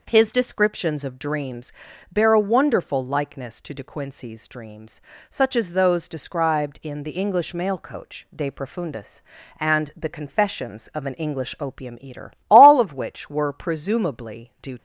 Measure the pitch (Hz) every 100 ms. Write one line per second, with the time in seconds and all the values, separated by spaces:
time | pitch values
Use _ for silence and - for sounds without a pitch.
0 | - 220 226 254 247 - 214 - 170 151
1 | 135 127 147 151 135 120 120 - - -
2 | - 208 220 220 202 240 294 220 - 139
3 | 127 143 147 - 120 - - 127 127 156
4 | 139 - 120 110 - 127 110 107 110 -
5 | - - - - 269 247 180 180 185 175
6 | - 156 - 175 165 156 147 - 151 147
7 | 139 - 202 180 160 175 185 190 - 98
8 | - - - 143 139 - 135 - 170 113
9 | - - _ - - - 156 156 151 -
10 | 156 - 139 - 208 - 120 117 - 156
11 | 135 127 156 135 123 - 139 - 127 117
12 | 135 - - _ _ 214 285 294 196 135
13 | 113 - - 147 147 143 - 160 160 226
14 | 185 120 113 113 117 _ - 123